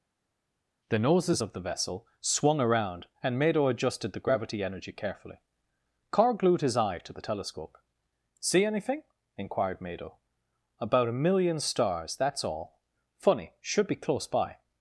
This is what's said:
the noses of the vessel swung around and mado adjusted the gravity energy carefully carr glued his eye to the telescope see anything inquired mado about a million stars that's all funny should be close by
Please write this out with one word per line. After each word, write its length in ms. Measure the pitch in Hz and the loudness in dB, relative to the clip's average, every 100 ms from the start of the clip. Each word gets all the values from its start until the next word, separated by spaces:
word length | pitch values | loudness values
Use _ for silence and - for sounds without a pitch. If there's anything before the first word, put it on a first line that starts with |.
| _ _ _ _ _ _ _ _ _ | _ _ _ _ _ _ _ _ _
the 100 | 110 | 2
noses 420 | 123 180 - - | 4 4 2 0
of 120 | 98 | -2
the 80 | 95 | -6
vessel 460 | 90 82 - 92 _ _ | -6 -4 -4 -6 _ _
swung 380 | - - 143 156 | -4 2 2 2
around 480 | 120 117 101 87 - _ | 2 2 0 -6 -14 _
and 160 | 135 123 | -4 2
mado 280 | 156 156 139 | 2 4 2
adjusted 460 | 120 131 - 107 | 2 -2 -2 -6
the 60 | 101 | -4
gravity 440 | - 113 110 107 | 0 0 -2 -4
energy 300 | 95 92 98 | -4 -6 -12
carefully 480 | - 101 87 - - _ _ _ _ _ _ _ | -8 -8 -8 -16 -20 _ _ _ _ _ _ _
carr 220 | - 240 | 4 4
glued 280 | 214 185 175 | 4 4 4
his 160 | 143 117 | 2 2
eye 220 | 104 85 | 0 -2
to 140 | - | -10
the 80 | 101 | -12
telescope 580 | - 104 87 - 78 _ _ _ _ _ _ _ | -6 -6 -6 -10 -12 _ _ _ _ _ _ _
see 240 | - - | 2 2
anything 380 | 208 214 226 302 _ _ _ - | 4 0 -2 -6 _ _ _ -10
inquired 440 | - - 95 92 | -6 -2 -2 -2
mado 360 | 90 85 78 - _ _ _ _ _ _ | -8 -8 -10 -16 _ _ _ _ _ _
about 300 | 107 127 117 | 0 2 2
a 40 | |
million 460 | 123 160 190 175 156 | 0 2 2 2 0
stars 580 | - - 107 85 82 - | -4 0 0 0 -6 -2
that's 280 | 135 - | -2 -2
all 340 | 101 78 87 _ _ _ _ _ | -6 -6 -12 _ _ _ _ _
funny 340 | - 139 82 _ | 2 2 -2 _
should 280 | - - 196 | -4 -2 0
be 80 | |
close 320 | - - 127 - | -2 -2 -2 0
by 320 | 120 87 - _ _ | -2 -2 -6 _ _